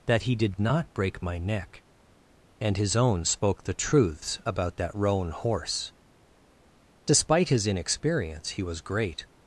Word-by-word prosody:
That 115 -4 +3
he 125 0 +1
did 110 -4 -1
not 150 +11 +1
break 95 -2 -3
my 90 -1 -5
neck 95 +3 -6 0.8
and 105 -3 0
his 105 0 +1
own 115 -8 +3
spoke 100 0 +1
the 95 - -4
truths 90 - +1
about 90 -2 -3
that 85 +1 -4
roan 100 -4 0
horse. 110 +4 -3 1.1
Despite 155 +3 +5
his 115 -6 +3
inexperience 95 - -1
he 100 - -5
was 85 -2 -7
great. 100 -3 -4
100 Hz, 145 wpm, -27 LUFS, 90-115 Hz, 1.1 s, Despite